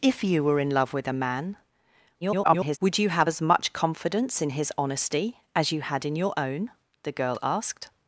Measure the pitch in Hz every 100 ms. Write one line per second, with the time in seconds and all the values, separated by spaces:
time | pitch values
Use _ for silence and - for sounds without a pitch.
0 | 269 - 196 165 147 147 143 139 131 139
1 | 131 131 127 127 170 202 _ _ _ _
2 | _ _ 180 196 190 165 151 147 185 180
3 | 208 170 160 160 160 175 - - 160 160
4 | - 196 262 - 147 135 147 - 139 139
5 | - 147 214 - _ 175 156 156 139 139
6 | 151 151 190 - 135 143 233 _ _ _
7 | 156 139 127 123 127 180 - - - _